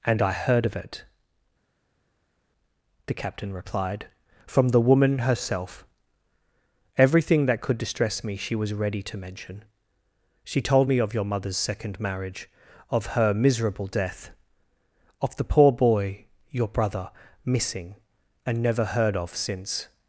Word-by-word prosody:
"And 115 0 +2
I 95 - +3
heard 120 +4 +2
of 115 - -2
it," - - -10 2.0
the - - -3
Captain 100 -1 -8
replied, 95 +2 -5 0.4
"from 130 -2 +3
the 120 -1 +6
woman 135 +2 +5
herself. 120 -7 -2 1.1
Everything 150 +2 +5
that 120 -3 +1
could 130 -3 -1
distress 110 -2 -2
me 105 -3 -5
she 100 +4 -4
was 105 -1 -3
ready 105 -1 -3
to 105 - -9
mention. 95 +2 -13 0.8
She - - -2
told 135 0 +4
me 135 -2 +2
of 110 -2 0
your 105 -4 -1
mother's 100 -2 -4
second 100 0 -3
marriage, 95 -2 -6 0.4
of - - -2
her 105 -3 +4
miserable 110 -5 +1
death, 95 -3 -5 0.9
of - - -3
the - - -3
poor 145 -2 +7
boy, 105 -5 +1 0.2
your 120 -4 -2
brother, 105 -4 -3 0.3
missing, 100 -6 -2 0.5
and 115 -1 -1
never 115 -1 +1
heard 110 -2 0
of 85 0 -6
since. 95 -1 -4
110 Hz, 135 wpm, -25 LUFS, 100-120 Hz, 2.0 s, poor